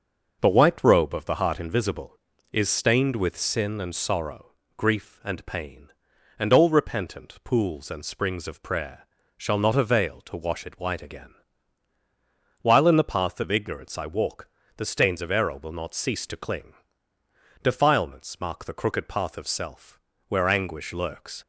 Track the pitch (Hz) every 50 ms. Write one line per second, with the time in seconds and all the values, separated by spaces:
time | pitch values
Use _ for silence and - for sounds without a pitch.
0 | _ _ _ _ _ _ _ _ - 101 92 113 143 170 170 - - 127 101 87
1 | 80 73 - 78 - - 85 - 98 85 80 - 87 82 87 120 113 98 82 76
2 | 71 - _ _ _ _ _ _ _ _ - 110 104 - - - - 120 117 127
3 | 135 139 123 110 95 85 - - - - - 117 104 104 107 104 92 90 85 -
4 | - - 101 87 80 76 67 - - _ _ _ _ _ _ - 107 110 110 101
5 | - _ _ _ - 101 92 82 - - - 90 78 69 64 67 67 - _ _
6 | _ _ _ _ _ _ _ - 110 107 120 143 165 170 156 151 - - - 110
7 | 92 - - - - - - - _ - 127 117 104 92 78 71 73 - 82 76
8 | 76 - - - 101 95 92 90 82 82 76 _ - - 95 85 76 67 67 -
9 | - _ _ _ _ _ _ _ - - 107 101 104 110 113 139 123 107 123 110
10 | 95 78 73 76 _ - - 87 80 85 82 - - 90 - - 90 90 90 85
11 | 80 76 - - - - _ _ _ _ _ _ _ _ _ _ _ _ _ _
12 | _ _ _ _ _ _ _ _ _ _ _ _ - 113 113 131 151 175 165 156
13 | 151 - - 98 92 87 - - 92 80 101 110 104 98 80 69 67 - - -
14 | 78 78 82 104 117 - - - - _ _ _ _ _ _ - 110 - - -
15 | 95 95 90 80 87 82 92 110 107 85 71 69 82 80 82 85 82 82 - -
16 | - 135 107 - - - - - - - 101 73 - - - _ _ _ _ _
17 | _ _ _ _ _ _ _ _ _ _ _ _ - 131 120 - 147 151 147 120
18 | 87 71 69 - - - - _ 92 85 82 _ - - - - - 110 - 107
19 | 90 - - 104 95 90 - - 76 - - - 90 76 69 _ - - _ _
20 | _ _ _ _ _ _ 101 95 90 92 101 101 95 87 82 78 - - - 87
21 | 87 80 80 - _ - - - -